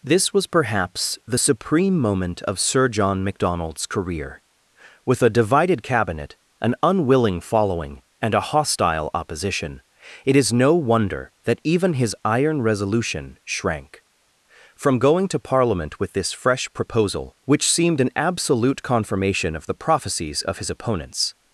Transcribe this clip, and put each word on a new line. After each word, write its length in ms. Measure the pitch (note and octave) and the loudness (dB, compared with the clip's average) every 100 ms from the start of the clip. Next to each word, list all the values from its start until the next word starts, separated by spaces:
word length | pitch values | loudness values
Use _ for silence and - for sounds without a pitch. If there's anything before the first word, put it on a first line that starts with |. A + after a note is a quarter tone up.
This 300 | C3+ F3 - | 2 2 2
was 140 | G3+ - | 0 0
perhaps 720 | E3+ A#2 G#2+ F2+ - - - - | 0 0 -2 -2 -4 -6 -6 -4
the 100 | A#2+ | 0
supreme 600 | - B2+ - D3+ G3 F3+ | 0 0 0 2 2 2
moment 440 | A2+ F#2+ F2+ E2+ | 2 0 -2 -4
of 140 | - F#2+ | -6 -4
Sir 300 | - C3 C3 | -2 0 0
John 340 | G#2+ G2 F#2+ | 2 0 0
Macdonald's 640 | F#2+ - F#2+ F2 E2 D#2 - | -4 -2 -2 -2 -6 -8 -6
career. 540 | A2 F2+ E2 C2+ C#2 _ _ _ _ - _ | -4 -4 -6 -8 -14 _ _ _ _ -20 _
With 180 | - B2+ | -2 4
a 60 | A#2+ | 4
divided 540 | A2+ G#2+ C#3+ F3+ D3+ | 4 4 4 2 -2
Cabinet, 560 | - A#2+ F2+ D#2 D2 - _ _ | 0 0 0 -4 -10 -16 _ _
an 120 | A2+ B2 | -2 2
unwilling 600 | D#3+ F#3+ B2+ C3 A#2 F2 | 2 2 4 4 4 0
following, 580 | - A2+ G#2 F2 C#2+ C#2+ _ _ | 0 0 2 -2 -6 -14 _ _
and 120 | A2+ | 0
a 180 | G#2 - | 0 2
hostile 580 | D3+ C#3+ - F#2 D#2+ D2+ | 0 0 0 0 0 -2
Opposition, 680 | - E2+ D#2 G2 - D#2 C2+ _ _ - - | -6 -8 -6 -4 -4 -8 -12 _ _ -20 -6
it 140 | C3 C#3 | 2 2
is 160 | A#2 | 4
no 200 | A#2+ C3 | 4 4
wonder 580 | F3 B2 A2+ G2 C#2+ C2 _ | 4 4 2 2 -4 -12 _
that 160 | - A#2+ | -4 -2
even 300 | D3+ E3+ F#3 | 0 0 0
his 220 | C#3 A#2 - | 0 -2 -2
iron 380 | G#2+ A#2 D3+ D3+ | -2 0 0 0
resolution 800 | A2 G#2 G2+ A#2 A2 D#2+ C2+ C#2+ | 0 0 0 0 -2 -6 -10 -16
shrank 580 | - - F#2 D#2 C#2 - _ _ _ _ _ _ _ | -10 -4 -4 -4 -10 -20 _ _ _ _ _ _ _
from 240 | _ C#3+ B2+ | _ 0 4
going 300 | C3+ F3 F#3+ | 4 4 0
to 120 | C#3+ | -4
parliament 600 | - C3 B2 F#2 D2+ - | 0 2 2 0 -4 -6
with 140 | G2 | -4
this 180 | G2 F2 | -4 -6
fresh 400 | - B2+ B2+ - | -2 0 0 -4
proposal, 640 | - - A#2 G2+ E2+ C2 _ | -8 -2 0 0 -2 -10 _
which 260 | - D3 - | 0 0 2
seemed 300 | - E3+ D3+ | 2 2 2
an 100 | B2+ - | 0 0
absolute 680 | D#3+ F3 - B2+ B2 C3+ | -2 -4 -2 2 2 -2
confirmation 720 | - A#2+ G#2 F#2+ G2 G2 E2 | -2 -2 0 0 0 0 -4
of 120 | D#2 - | -6 -8
the 80 | |
prophecies 680 | - - D#3 - - D#2+ C#2+ | -8 0 0 0 -8 -6 -6
of 180 | - F#2+ | -6 -6
his 100 | F#2+ | -8
opponents. 640 | - - F#2+ B1+ - - _ _ | -8 -4 -6 -6 -6 -6 _ _